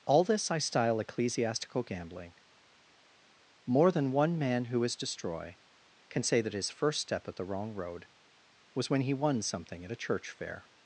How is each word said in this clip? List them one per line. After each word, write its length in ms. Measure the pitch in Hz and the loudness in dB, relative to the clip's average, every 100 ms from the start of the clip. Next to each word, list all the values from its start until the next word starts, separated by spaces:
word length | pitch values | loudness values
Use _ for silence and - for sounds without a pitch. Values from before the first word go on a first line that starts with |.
All 180 | - 143 | 6 6
this 260 | 180 214 - | 6 2 0
I 80 | 160 | -2
style 420 | - 131 117 113 | 0 2 4 2
ecclesiastical 840 | 107 - 120 - 113 110 - 135 | -2 -2 0 2 0 -2 -4 -4
gambling. 500 | 120 92 85 90 87 - - - - - - _ - - - _ _ _ - | -4 -8 -8 -12 -14 -18 -20 -20 -20 -20 -20 _ -20 -20 -20 _ _ _ 2
More 240 | 123 180 | 6 6
than 200 | 175 139 | 6 2
one 280 | 135 151 170 | 2 2 2
man 260 | 135 123 | 0 0
who 180 | 120 120 | 0 0
is 120 | 120 | 0
destroy 640 | - 135 - 95 82 82 87 - - _ - _ | -2 -8 -6 -6 -6 -8 -14 -20 -20 _ -20 _
can 140 | 131 | -4
say 180 | 117 123 | 2 2
that 120 | 110 | 2
his 180 | 101 92 | -4 -6
first 280 | - 147 151 | -2 -2 0
step 280 | - 98 - | -4 -4 -4
at 80 | |
the 100 | - | -8
wrong 280 | 92 98 107 | -6 -4 -6
road 340 | 104 87 87 - - - _ _ _ _ | -6 -8 -8 -14 -20 -20 _ _ _ _
was 160 | - - | -4 0
when 120 | 135 | 0
he 120 | 131 | 0
won 300 | 135 151 127 | 0 2 0
something 420 | - 98 - 85 | -2 -6 -8 -12
at 60 | 90 | -10
a 40 | |
church 360 | 117 - 98 - | -8 -2 -2 -4
fair. 400 | - 87 87 - - | -10 -10 -10 -16 -20